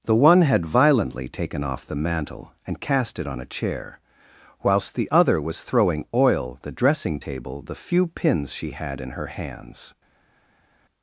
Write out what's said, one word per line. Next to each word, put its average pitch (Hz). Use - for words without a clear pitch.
The 110
one 156
had 123
violently 85
taken 80
off 67
the 78
mantle 76
and 92
cast 131
it 73
on 65
a 64
chair, 65
whilst 98
the 117
other 143
was 78
throwing 92
oil 85
the 76
dressing 110
table 65
the -
few 180
pins 98
she 78
had 69
in 65
her 76
hands. 57